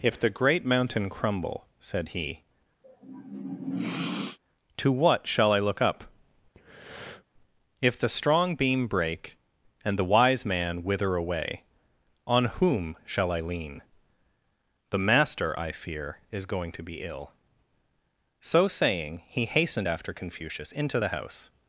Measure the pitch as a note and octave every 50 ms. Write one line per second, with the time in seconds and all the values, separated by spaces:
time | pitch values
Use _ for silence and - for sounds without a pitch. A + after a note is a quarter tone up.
0 | - A#2+ - - - A2+ G#2 - B2+ C3+ D#3 C3+ - B2+ B2+ B2+ B2+ A#2+ - A2
1 | G2+ G2 - - - A2 G2+ F#2+ D#2+ D#2+ - - _ _ _ _ - - - F#2+
2 | E2 D2+ - F2+ D#2 C#2 C#2 - _ _ _ _ _ _ _ _ _ - - _
3 | - - - - - - - - - - - - - - - - - - - -
4 | - - - - - - - _ _ _ _ _ _ _ _ - - C#3 C3 B2+
5 | D#3 E3+ C3 - - - - - A2 G#2+ G#2 G2+ G2+ G#2 G2 - B2+ G2+ - -
6 | - - _ _ _ _ _ _ _ _ _ - _ - - - - - - -
7 | - - - - _ _ _ - _ _ _ _ _ _ _ _ C3 B2 - -
8 | - A#2 - - - D3 D3+ E3+ F3+ F3+ E3 - C#3 C3 C3 C3 B2 A2 G2+ F#2
9 | E2 D#2+ E2 - - - - _ _ _ _ _ _ _ _ _ - G#2+ G2 G2
10 | F#2+ F2+ G2+ A2 B2 B2+ C3 B2+ - G#2 F#2 F2+ F2 F2 E2+ F2 E2+ F#2+ G2 F#2+
11 | G2+ F#2+ F#2 F2 E2+ E2+ F2 D#2+ D2+ - - - _ _ _ _ _ _ _ _
12 | _ _ _ _ _ - A#2+ B2 B2 A2+ - - F#3 F3+ C#3 G2+ E2+ D#2 D#2 -
13 | _ - - - F#2 F2+ F2 E2+ D#2+ E2 F2 E2+ D#2+ D2 C#2+ D2 - _ _ _
14 | _ _ _ _ _ _ _ _ _ _ _ _ _ _ _ _ _ _ - G2
15 | F#2+ G#2 A#2 C#3 D3+ - - - F2+ D#2+ - - E2 D#2+ D2+ - - F2 D#2+ D2+
16 | D2 C#2+ C#2+ - _ _ - G2+ F2+ - G#2+ F#2 F2 E2+ - - E2 F2+ E2+ -
17 | F#2 F2 D2+ C2+ C#2+ - _ _ _ _ _ _ _ _ _ _ _ _ _ _
18 | _ _ _ _ _ _ _ _ - - - E3 F#3+ G3 - - E3+ B2+ G2 F2
19 | D#2 D2 E2 F2+ _ _ - B2+ A#2 - - D#3 E3+ E3 - A2+ G2 F2 E2 E2+
20 | - - F#2+ - F#2 F2 - - D#2+ D#2 - - D2+ - - - D3 C#3+ - B2
21 | G#2+ F#2+ - D2+ - - - - - - _ _ _